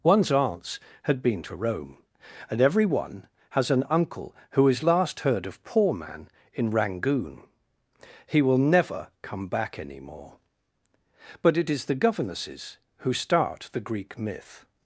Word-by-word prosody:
One's 185 0 +6
aunts 140 - 0 0.2
had 140 -4 0
been 110 -10 0
to - - -10
Rome; 90 -11 -4 0.5
and 110 - -4
every 195 +12 +5
one 100 - -3 0.2
has 135 -2 +1
an 130 -2 +3
uncle 165 +2 -1 0.2
who 135 -1 +5
is 130 -1 +3
last 170 +3 +2
heard - - +1
of - - -11
poor 210 -7 +3
man 80 -9 -11 0.2
in 115 -2 -1
Rangoon. 110 +5 -1 0.8
He 150 - +3
will 130 -2 +4
never 160 +6 +3
come 95 -1 -8
back - - -3
any 70 -1 -11
more. 70 +3 -17 1.0
But 170 -2 +5
it 170 -1 +1
is 145 -4 -1
the 140 - -1
governesses 230 - -2 0.2
who 130 -3 -2
start 170 +6 0
the - - -2
Greek 105 -3 -8
myth. 110 -4 -9
130 Hz, 155 wpm, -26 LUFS, 110-165 Hz, 1.0 s, One's